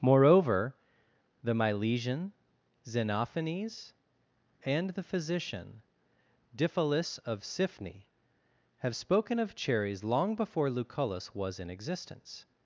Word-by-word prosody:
Moreover, 135 - +8 0.7
the 120 - +1
Milesian, 115 - 0 0.6
Xenophanes, 125 - -2 0.7
and 160 +8 +1
the 190 +1 -6
physician, 170 - -4 0.7
Diphilus 165 0 +1
of 110 -3 -6
Siphne, 100 - -4 0.8
have 125 -3 -2
spoken 210 - +2
of 225 -3 -1
cherries 105 -7 -1
long 125 - +2
before 165 -11 0
Lucullus 120 -5 -4
was 95 -1 -4
in 90 -2 -8
existence. 105 - -9
135 Hz, 95 wpm, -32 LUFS, 110-175 Hz, 0.8 s, Moreover